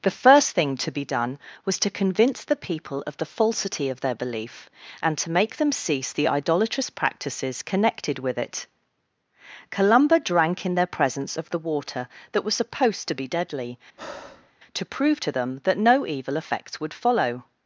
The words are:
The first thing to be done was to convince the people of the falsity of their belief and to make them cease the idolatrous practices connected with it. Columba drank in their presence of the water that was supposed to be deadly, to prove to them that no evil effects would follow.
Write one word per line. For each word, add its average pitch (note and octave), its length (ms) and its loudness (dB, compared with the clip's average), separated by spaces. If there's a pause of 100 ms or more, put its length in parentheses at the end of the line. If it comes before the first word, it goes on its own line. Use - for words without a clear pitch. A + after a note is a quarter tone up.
The - 80 2
first C#4 420 6
thing C#3 240 0
to - 140 -4
be C#3+ 140 -6
done B2+ 320 -2 (260)
was F#3+ 160 -2
to G3 120 0
convince G#3 520 2
the - 120 0
people D#3 500 -6
of D3 120 -10
the D#3 80 -2
falsity - 640 -2
of C3 140 -4
their B2+ 140 0
belief A#2+ 520 -8 (360)
and D#3+ 160 2
to - 100 -4
make F#3 280 2
them D4 140 2
cease C#3 400 -2
the D3 160 0
idolatrous E3+ 640 0
practices - 720 -4
connected - 560 -2
with B2+ 180 -4
it. - 300 -6 (1040)
Columba B3+ 500 4
drank F3 460 0
in F3+ 80 0
their F3+ 140 2
presence C#3 480 -2
of D#3+ 180 -8
the E3+ 80 -2
water D3 480 -4 (240)
that - 140 0
was A3 100 -2
supposed - 560 0
to D#3+ 60 -2
be C3 120 -4
deadly, C3 520 -4 (960)
to - 100 -6
prove D4 360 0
to D3 120 -2
them B2+ 300 -2
that - 160 0
no A#3+ 260 6
evil C#3 320 -4
effects - 440 -6
would D#3 140 -4
follow. C#3 500 0 (200)